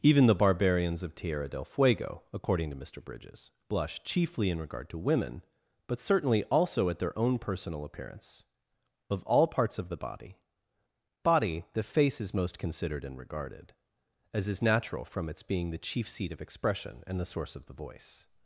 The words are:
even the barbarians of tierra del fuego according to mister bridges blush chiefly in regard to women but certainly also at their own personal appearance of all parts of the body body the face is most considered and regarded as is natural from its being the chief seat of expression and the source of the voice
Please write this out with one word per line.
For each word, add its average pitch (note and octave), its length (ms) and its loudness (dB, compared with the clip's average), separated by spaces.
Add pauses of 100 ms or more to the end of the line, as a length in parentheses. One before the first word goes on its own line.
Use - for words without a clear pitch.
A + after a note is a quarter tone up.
even C#3+ 220 10
the A2 100 8
barbarians F2+ 680 4
of E2 100 -8
tierra D2 340 -4
del C#2 160 -8
fuego - 600 0 (100)
according E2 380 0
to C#2+ 40 -6
mister C2 240 -12
bridges - 520 -16 (160)
blush E2 360 -4
chiefly C3+ 460 0
in E2+ 80 0
regard D2+ 320 -8
to E2+ 80 -8
women F2 460 0 (420)
but A#2+ 140 -6
certainly C3+ 460 2
also C3 440 2
at E2+ 80 -2
their - 200 -2
own B2 200 2
personal F2 480 -6
appearance - 600 -14 (680)
of F#2+ 140 -4
all C#3+ 200 6
parts C3 320 -2
of F2+ 120 -6
the F2 120 -8
body A1+ 360 -10 (840)
body A2 520 2
the A2 100 -2
face C#3+ 360 2
is G2+ 140 -6
most F2+ 240 0
considered D2+ 480 -4
and C2 100 -8
regarded B1+ 600 -10 (580)
as G2+ 140 0
is G2+ 120 -4
natural A2 460 2
from E2 240 -4
its - 140 -10
being F2 260 -2
the E2 180 -6
chief A#2 220 -4
seat F2+ 220 -6
of D#2 100 -10
expression - 640 -6
and F#2 140 -4
the F2 140 -4
source D2 220 -6
of - 120 -14
the C#2 120 -18
voice - 460 -14 (200)